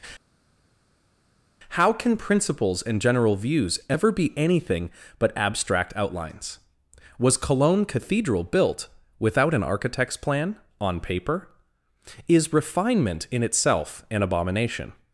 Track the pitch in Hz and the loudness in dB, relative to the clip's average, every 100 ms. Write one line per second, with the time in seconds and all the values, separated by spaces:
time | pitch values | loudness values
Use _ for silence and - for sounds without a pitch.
0 | - - _ _ _ _ _ _ _ _ | -20 -20 _ _ _ _ _ _ _ _
1 | _ _ _ _ _ _ - - 185 226 | _ _ _ _ _ _ -8 2 2 4
2 | 240 220 - 208 - 151 101 92 117 107 | 0 0 2 0 2 0 0 0 -2 2
3 | 120 123 113 98 117 156 92 - - 156 | 2 4 2 2 0 0 0 -4 -4 2
4 | 220 190 160 - 160 175 - 87 85 - | 2 2 -2 0 2 0 0 -4 -4 -12
5 | - - 110 - 104 - - 90 90 107 | -20 -2 -2 2 -2 -2 0 0 0 -4
6 | 101 87 80 - - - _ _ _ - | -4 -4 -10 -12 -14 -16 _ _ _ -20
7 | - - 123 127 - 131 147 190 202 120 | -20 0 2 2 0 2 4 2 0 -4
8 | - 208 196 92 85 110 92 - - - | -2 -2 0 -2 0 0 0 -2 -12 -20
9 | _ _ 107 131 147 123 76 101 127 - | _ _ 0 2 2 0 0 -2 -4 -4
10 | 127 - - 143 170 214 _ _ 98 87 | -4 -4 -4 -2 -4 -8 _ _ -4 -4
11 | - 92 - 170 - _ _ _ _ _ | -4 -4 -2 -4 -6 _ _ _ _ _
12 | - - - 165 160 151 - - 220 233 | -20 -14 2 2 4 0 0 -2 0 2
13 | 113 80 - 123 117 - 147 95 76 - | 0 -2 -4 -2 0 0 2 0 -2 -12
14 | - 107 95 87 87 98 117 - 65 - | -6 -2 0 0 0 -2 -2 -6 -12 -16
15 | _ | _